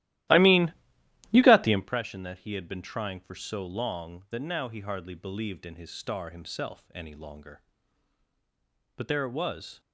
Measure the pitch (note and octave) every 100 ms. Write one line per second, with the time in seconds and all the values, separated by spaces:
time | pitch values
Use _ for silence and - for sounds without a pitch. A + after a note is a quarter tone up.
0 | _ _ _ E3 F#3+ F#3 E3+ - _ _
1 | _ _ - A#3+ B3+ A3 - G2+ - B2
2 | A2 G2 F#2 F#2 - G2+ E2 F#2 - A#2+
3 | G#2 F#2 _ F#2+ - G#2 F#2 F#2+ A#2+ F2
4 | E2 F2 F#2+ A#2 D3+ E3+ B2+ A2 G2+ F#2+
5 | E2+ F2+ G2 G2+ A2 F2 F2 E2 E2+ -
6 | - G2+ E2+ E2+ E2 - C#3 - _ -
7 | D#2+ D2 D#2 D2 D2 C#2+ _ _ _ _
8 | _ _ _ _ _ _ _ _ _ -
9 | A#2 D3 C3 C3 E3+ E2+ - - _